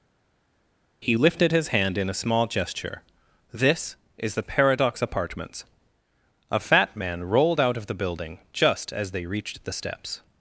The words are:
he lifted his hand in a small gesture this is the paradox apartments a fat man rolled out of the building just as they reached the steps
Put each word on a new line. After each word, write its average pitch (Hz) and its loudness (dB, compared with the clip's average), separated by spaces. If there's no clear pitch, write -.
he 117 2
lifted 160 4
his 160 2
hand 95 2
in 95 0
a 95 -4
small 113 2
gesture - -4
this 127 0
is 110 -4
the 117 -2
paradox 135 2
apartments 85 -4
a 107 0
fat 175 2
man 90 -4
rolled 147 2
out 123 2
of 107 -8
the 98 -6
building 85 -4
just - 2
as 104 -4
they 90 -4
reached 101 -6
the - -6
steps - -8